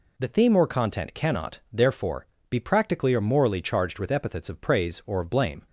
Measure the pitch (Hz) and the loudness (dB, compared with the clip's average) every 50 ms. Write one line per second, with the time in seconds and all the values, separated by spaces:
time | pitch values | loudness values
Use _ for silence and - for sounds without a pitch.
0 | _ _ _ _ 127 120 - 202 233 247 214 185 160 123 - 131 117 104 - 101 | _ _ _ _ -8 -2 2 4 4 6 6 6 4 4 2 0 0 0 -2 -4
1 | 82 - _ - - 160 135 82 78 - - - _ _ 110 104 120 135 127 - | -6 -6 _ -4 -2 -2 -2 -2 -4 -8 -12 -14 _ _ 0 2 2 2 2 0
2 | - 87 71 64 - _ _ _ _ _ - 120 - - 190 214 214 - 175 - | -4 -4 -4 -6 -10 _ _ _ _ _ -4 -4 -2 2 0 0 2 0 -4 -2
3 | - 131 127 113 104 107 131 147 139 113 98 92 85 - - 101 92 87 - - | 0 0 2 2 0 2 2 2 2 2 0 -2 -4 -2 -2 0 -2 -2 -4 -8
4 | 98 - 131 143 - - - 87 - - 85 - - - 143 104 87 85 80 - | -4 -4 -4 -4 -4 -6 -8 -6 -8 -8 -12 -8 -2 0 2 2 2 -2 -4 -8
5 | _ - 101 92 85 87 120 131 131 82 71 78 - _ | _ -4 -4 -4 -2 -2 0 0 0 -2 -4 -10 -16 _